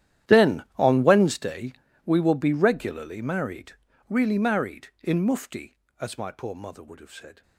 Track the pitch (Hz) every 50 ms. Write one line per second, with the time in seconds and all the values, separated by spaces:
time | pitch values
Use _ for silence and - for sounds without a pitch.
0 | _ _ _ _ _ - 214 226 214 147 92 80 - _ _ - - 131 131 131
1 | 127 156 196 208 196 156 - - - 95 80 85 110 127 - _ _ _ _ _
2 | _ 175 165 175 165 165 160 139 147 147 147 147 175 226 202 165 - 101 80 80
3 | 78 78 90 107 113 135 175 190 156 101 90 98 - - - _ _ _ _ _
4 | _ _ 202 247 247 220 214 202 214 240 220 190 131 95 76 - - - _ _
5 | - 160 165 170 185 226 269 - - _ - 85 71 - _ _ _ _ _ _
6 | 131 117 - - 107 92 - - - 110 92 87 101 98 87 90 82 78 85 80
7 | 76 _ - - - 76 - _ _ _ _